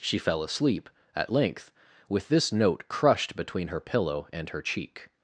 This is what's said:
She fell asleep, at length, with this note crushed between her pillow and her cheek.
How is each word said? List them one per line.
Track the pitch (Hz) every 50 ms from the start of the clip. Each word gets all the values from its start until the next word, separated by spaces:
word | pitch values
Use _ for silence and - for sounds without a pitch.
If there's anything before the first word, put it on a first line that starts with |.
| -
She | - -
fell | 98 - 104 - 80
asleep, | 78 - - - 143 143 104 80 - - _ _ _ _ _
at | - - -
length, | 113 139 139 90 - - - - _ _ _ _ _ _ _ _
with | 98 101 -
this | - 151 165 - -
note | 110 107 110 95 - - -
crushed | _ - - - 143 123 - - - -
between | - 85 - - 95 87
her | 82 82 78
pillow | - - - 120 92 78 73 73 71 - -
and | 85 80 76
her | - 76
cheek. | - - - 101 71 - _ - - _ _ _